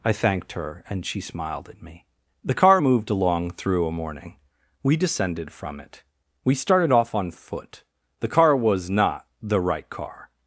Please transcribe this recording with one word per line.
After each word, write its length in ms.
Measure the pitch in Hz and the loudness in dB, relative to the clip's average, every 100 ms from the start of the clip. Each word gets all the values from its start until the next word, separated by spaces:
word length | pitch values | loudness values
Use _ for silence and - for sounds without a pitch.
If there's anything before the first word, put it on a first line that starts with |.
I 100 | 117 | -2
thanked 400 | 107 110 92 - | 0 0 -2 -6
her, 300 | 92 76 82 - | -8 -8 -10 -8
and 160 | 95 | -8
she 160 | 85 98 | -6 -8
smiled 480 | - 85 78 73 78 | -8 -8 -8 -8 -12
at 120 | - | -18
me. 240 | 80 82 _ _ _ _ | -18 -20 _ _ _ _
The 120 | - | -6
car 260 | - 190 190 | 4 6 6
moved 320 | 139 123 107 | 4 2 2
along 420 | 98 90 85 87 | 0 2 0 -4
through 340 | - 98 90 82 | -6 -2 0 0
a 60 | |
morning. 440 | 82 80 73 90 - _ _ _ _ | -4 -8 -10 -14 -20 _ _ _ _
We 140 | 135 156 | 0 2
descended 540 | 175 - 95 82 78 | 0 -2 -2 -4 -8
from 300 | - 78 73 | -10 -12 -12
it. 240 | 73 - _ _ _ _ | -16 -20 _ _ _ _
We 100 | 123 | -2
started 380 | 143 - 185 165 | -2 2 2 6
off 220 | 123 117 | 4 4
on 180 | 107 90 | -2 -4
foot. 500 | - - 82 - - _ _ _ _ | -10 -10 -10 -10 -20 _ _ _ _
The 80 | 113 | 0
car 280 | - 165 139 | 4 6 4
was 320 | 113 98 90 | 2 0 0
not 380 | 101 95 71 _ _ | 2 2 0 _ _
the 180 | 107 104 | -2 0
right 280 | 90 78 - | 0 -4 -6
car. 400 | - 73 - - _ | -10 -10 -12 -20 _